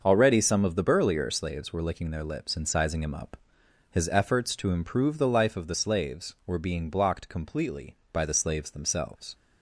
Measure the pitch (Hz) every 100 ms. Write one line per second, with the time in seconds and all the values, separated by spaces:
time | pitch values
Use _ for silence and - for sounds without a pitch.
0 | 95 98 135 117 - 101 98 85 90 180
1 | 135 78 62 - 78 71 - 85 82 80
2 | 82 78 78 73 - 80 78 82 78 82
3 | 78 71 - - _ _ _ _ _ 92
4 | 82 98 - 123 123 - 101 87 85 123
5 | 143 151 135 117 110 98 80 85 101 104
6 | 73 73 - - - 87 90 87 80 87
7 | 98 87 - 87 78 151 160 71 - _
8 | _ 85 78 76 82 78 73 73 71 85
9 | 64 - - - _ _